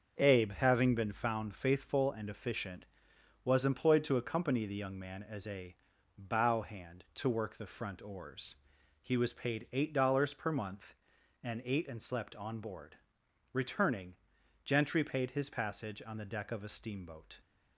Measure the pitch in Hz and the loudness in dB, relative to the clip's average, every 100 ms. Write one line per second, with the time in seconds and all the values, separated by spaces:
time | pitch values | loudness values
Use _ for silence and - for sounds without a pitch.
0 | _ - 143 127 107 - 131 123 127 117 | _ 4 8 8 6 4 4 6 6 4
1 | 107 98 120 110 107 - 131 135 - 139 | 0 0 -2 0 -4 -2 0 0 2 2
2 | 135 113 104 101 127 113 98 90 - _ | 2 -2 -8 -6 -4 -4 -6 -10 -16 _
3 | _ _ _ _ 127 131 135 131 160 156 | _ _ _ _ 2 4 4 4 6 6
4 | 151 131 - 170 175 123 104 101 98 95 | 6 0 2 -2 2 0 0 -4 -6 -8
5 | 92 95 104 107 104 98 90 - _ _ | -10 -10 -10 -8 -6 -8 -10 -16 _ _
6 | _ - 95 113 120 113 98 104 85 90 | _ -20 -2 2 4 2 -2 -12 -14 -18
7 | - - 131 113 107 - 101 - 98 92 | -16 -2 0 0 -2 -6 -14 -8 -8 -8
8 | 104 95 76 65 - - _ _ _ _ | -10 -10 -10 -10 -12 -14 _ _ _ _
9 | - 123 120 - 120 113 - 131 151 139 | 0 2 2 0 -4 -4 -4 -2 0 2
10 | 131 135 143 - 160 147 98 98 - - | 4 4 2 -2 -2 -2 -4 -8 -16 -20
11 | _ _ _ _ 127 117 123 139 151 117 | _ _ _ _ -8 -6 -2 -2 -2 -8
12 | - 123 104 - 104 113 107 87 73 - | -4 -4 -4 -8 -8 -6 -8 -10 -12 -20
13 | _ _ _ _ _ 127 127 - 190 104 | _ _ _ _ _ -4 -2 0 0 0
14 | 90 - _ _ _ _ - 143 147 165 | -6 -16 _ _ _ _ 0 2 4 0
15 | 147 135 127 143 139 - 107 - 107 101 | 0 -2 -2 -2 -4 -4 -4 -4 -8 -10
16 | 110 110 101 107 104 110 101 - 113 101 | -10 -8 -6 -6 -4 -6 -6 -8 -8 -8
17 | 85 80 - - _ _ _ | -10 -14 -16 -20 _ _ _